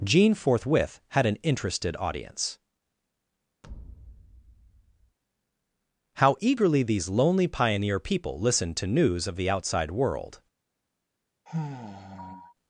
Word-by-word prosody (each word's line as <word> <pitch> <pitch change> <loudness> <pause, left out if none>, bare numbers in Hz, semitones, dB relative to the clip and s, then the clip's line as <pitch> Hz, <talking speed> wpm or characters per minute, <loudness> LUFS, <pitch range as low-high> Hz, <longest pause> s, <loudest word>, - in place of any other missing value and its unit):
Jean 190 - +6
forthwith 130 - 0
had - - +2
an 105 - +1
interested 120 - -2
audience. - - -5 3.6
How 135 0 +5
eagerly 205 - +3
these 105 -7 -1
lonely 175 - +3
pioneer 105 -8 0
people 190 -3 -4
listened 100 -9 +1
to - - -2
news 85 -2 +1
of 100 -3 -7
the 95 0 -3
outside 95 -2 -1
world! - - -4
115 Hz, 90 wpm, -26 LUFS, -, 3.6 s, Jean